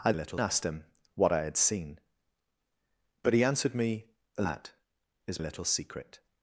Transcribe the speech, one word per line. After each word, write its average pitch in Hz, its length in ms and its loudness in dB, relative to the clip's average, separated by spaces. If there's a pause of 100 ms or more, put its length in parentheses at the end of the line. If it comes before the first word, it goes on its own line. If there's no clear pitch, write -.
I 113 100 4
little 82 280 -4
asked 107 240 0
him 80 220 -4 (280)
what 92 180 4
I 78 120 2
had 76 120 -4
seen; 82 420 -2 (1200)
but 117 120 4
he 117 100 6
answered 135 300 0
me, 113 320 -2 (300)
"That - 360 -4 (540)
is 90 140 -6
little 80 260 -6
secret." - 560 -6 (220)